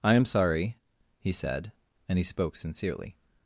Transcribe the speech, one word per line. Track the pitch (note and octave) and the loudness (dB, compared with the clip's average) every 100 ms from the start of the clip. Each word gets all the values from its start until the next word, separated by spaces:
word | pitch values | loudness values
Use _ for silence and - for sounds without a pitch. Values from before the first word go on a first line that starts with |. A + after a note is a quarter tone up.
"I | G#2+ | 6
am | A#2+ | 4
sorry," | B2+ G#2+ F2+ D#2+ G2 - _ _ _ _ | 4 4 2 2 -2 -6 _ _ _ _
he | G2 | -4
said, | F#2 C#2+ C2 G#2 _ _ _ - | -2 -4 -6 -8 _ _ _ -2
and | F2+ | -2
he | |
spoke | F2 - E2 - | -2 -2 -4 -4
sincerely. | D#2+ D#2+ F#2+ - - - _ _ | -10 -6 -6 -6 -10 -16 _ _